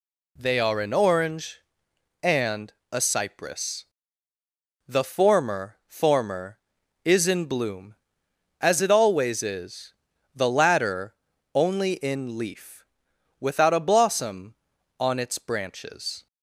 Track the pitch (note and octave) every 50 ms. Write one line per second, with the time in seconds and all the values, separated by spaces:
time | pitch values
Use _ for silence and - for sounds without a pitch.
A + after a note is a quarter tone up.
0 | _ _ _ _ _ _ _ - B2 B2+ B2+ B2 A2+ A2 G#2+ G#2 G#2 G#2 A#2+ F3
1 | G#3 F#3+ E3+ E3 D#3+ D#3+ D#3+ D#3+ D#3 - - _ _ _ _ _ _ _ _ _
2 | _ _ _ _ - F3+ D#3+ C#3 B2 A2+ G#2+ G#2 G#2 G#2+ _ _ _ _ - B2+
3 | - - - A2 G#2 F#2+ _ - - C2+ C#2+ - - - - - - _ _ _
4 | _ _ _ _ _ _ _ _ _ _ _ _ _ _ _ _ _ - B2 C3+
5 | C3 - - - F#3 G#3 G#3+ F#3 C#3+ A2+ G2+ F#2+ F#2+ G#2 _ _ _ _ - -
6 | - D#3 D3 C3+ A#2 G2+ F#2+ F#2 F#2 G2 A2+ _ _ _ _ _ _ _ _ _
7 | _ D#3+ F3+ G3 E3 F#3 F#3 F3+ E3+ C#3 C3+ B2 A#2+ G#2+ G2 F#2 F#2+ G#2 A2 _
8 | _ _ _ _ _ _ _ _ _ _ _ _ - E3+ F3+ D#3+ F#3+ F#3 G3+ G#3+
9 | A3+ G#3+ F#3+ D3+ B2+ A#2+ A#2 - A#2 G#2 G2 F#2 F2 F#2+ - - - - _ _
10 | _ _ _ _ _ _ _ C3 C3 B2 B2 C#3+ D#3 E3+ F3 D#3 B2 G2+ F#2 F#2
11 | F#2+ A2 _ _ _ _ _ _ _ _ _ C#3 D#3+ F3+ F#3+ G3 G3 F#3+ F3+ -
12 | - C3+ C#3 C3+ C3 B2 A#2 A2+ A#2 G2+ - - - - - - _ _ _ _
13 | _ _ _ _ _ _ _ _ B2+ C3+ - - D#3 D#3+ E3 E3 D#3+ E3 G#3 A3+
14 | A#3 G#3 - - C#3 A2 G2 F#2 F#2 G#2+ _ _ _ _ _ _ _ _ _ _
15 | B2+ C3 B2+ B2+ B2 - - - _ - A#2 G#2+ F#2+ F2+ - - - - - B2
16 | - - - - _ _ _ _